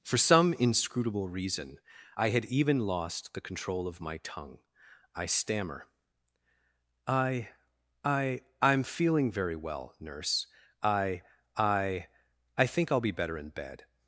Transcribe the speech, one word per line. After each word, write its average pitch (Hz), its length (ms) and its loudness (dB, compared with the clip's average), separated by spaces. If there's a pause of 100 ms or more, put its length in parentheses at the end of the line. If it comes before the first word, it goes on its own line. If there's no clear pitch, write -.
For - 140 0
some 170 360 6
inscrutable 113 760 0
reason 87 500 -6 (380)
I 110 140 2
had 113 160 2
even 139 340 2
lost 87 520 -4
the - 80 -8
control 92 460 -6
of 85 140 -8
my 80 180 -6
tongue, 67 400 -12 (560)
I 87 120 -4
stammer. 92 600 -4 (1200)
'I 131 420 0 (560)
I 135 360 -2 (200)
I'm 135 220 6
feeling 156 480 2
very 90 260 -2
well, 73 420 -8
nurse; 76 480 -6 (360)
I 98 400 2 (340)
I 98 500 2 (500)
I 131 100 4
think 170 260 -2
I'll 127 80 2
be 113 100 0
better 82 260 -4
in 76 140 -8
bed. 67 340 -12 (240)